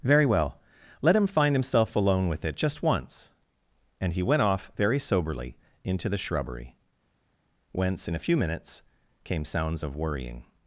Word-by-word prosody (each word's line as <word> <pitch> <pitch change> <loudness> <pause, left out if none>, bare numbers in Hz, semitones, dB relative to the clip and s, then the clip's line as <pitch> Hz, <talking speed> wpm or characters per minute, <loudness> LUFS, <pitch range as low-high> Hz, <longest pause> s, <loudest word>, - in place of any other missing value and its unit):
Very 145 +3 +6
well, 80 - +1 0.4
let 165 +7 +6
him 210 -2 +5
find 150 -7 +3
himself 125 -4 +2
alone 95 -2 +3
with 80 -2 -4
it 80 -3 -3
just - - 0
once! - - -2 0.7
And 90 -2 -1
he 90 +1 -1
went 145 +7 +3
off 95 -3 +1
very 110 +7 +2
soberly 80 - -2 0.3
into 95 +2 -2
the 100 - -1
shrubbery, - - -5 1.0
whence 95 -1 -1
in 85 - -2
a 80 - -7
few 170 - +3
minutes 80 - -3 0.4
came 80 -5 -3
sounds 80 +1 -1
of 75 -3 -5
'worrying.' 65 -6 -5
95 Hz, 165 wpm, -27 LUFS, 80-115 Hz, 1.0 s, Very